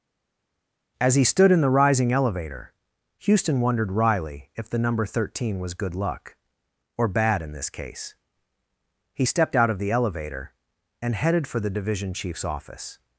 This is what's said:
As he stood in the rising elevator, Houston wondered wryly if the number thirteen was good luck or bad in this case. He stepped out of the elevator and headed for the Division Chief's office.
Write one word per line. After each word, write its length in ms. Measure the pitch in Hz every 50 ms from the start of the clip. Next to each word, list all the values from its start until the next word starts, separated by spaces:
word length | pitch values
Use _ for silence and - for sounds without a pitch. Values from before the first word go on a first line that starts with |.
| _ _ _ _ _ _ _ _ _ _ _ _ _ _ _ _ _ _ _ _
As 160 | 127 131 127
he 100 | 139 131
stood 280 | - - - 190 190
in 100 | 185 170
the 100 | 151 135
rising 420 | 127 135 139 143 143 127 127 120 123
elevator, 580 | 135 135 117 92 90 80 76 69 62 - - _ _ _ _ _ _ _ _ _ _
Houston 420 | - - 208 196 - - 143 123
wondered 300 | 120 120 123 113 110 95
wryly 600 | 95 107 113 113 107 95 80 76 73 71 - _ _
if 140 | - - -
the 80 | -
number 300 | 117 117 120 120 110 107
thirteen 520 | - - 120 107 - _ - 127 113 101 92
was 140 | 90 90 87
good 220 | - 101 92 85
luck 400 | 92 101 92 69 65 _ - _ _ _ _ _ _ _ _ _ _ _ _ _ -
or 80 | 117
bad 340 | 107 90 110 110 110 104 90
in 100 | 80 76
this 200 | 73 71 65 -
case. 420 | - - 71 64 - - - - - _ _ _ _ _ _ _ _ _ _ _ _ _ _ _ _ _ _ _ _
He 100 | -
stepped 340 | 131 - - 170 160 - -
out 140 | 127 117 113
of 80 | 107
the 140 | 90 104 98
elevator 600 | 110 123 123 107 82 82 76 73 69 67 67 - _ _ _ _ _ _ _ _ _ _
and 140 | 120 120 117
headed 320 | 101 131 165 170 170 147
for 140 | - - 120
the 100 | 101 104
Division 460 | 92 104 95 104 107 90 98 95 87
Chief's 280 | - - 90 82 - -
office. 560 | 85 78 71 - - - - - - - _ _ _ _